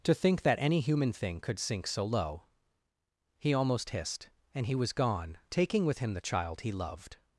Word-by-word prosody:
"To 165 - +6
think 185 0 +4
that - - +5
any 150 +4 +4
human 145 -5 +2
thing 90 -5 -5
could - - -4
sink - - -2
so 100 - -1
low!" 85 -8 -2 0.9
he 150 - +2
almost 130 -3 +1
hissed... - - -5 0.2
And 130 -3 -2
he 130 - -1
was 125 -3 +1
gone, 100 - -1
taking 180 +2 +3
with 145 - +1
him 115 -5 -2
the 90 - -6
child 85 -3 -2
he 110 - -3
loved. 90 -4 -8
125 Hz, 195 wpm, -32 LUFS, 90-145 Hz, 0.9 s, To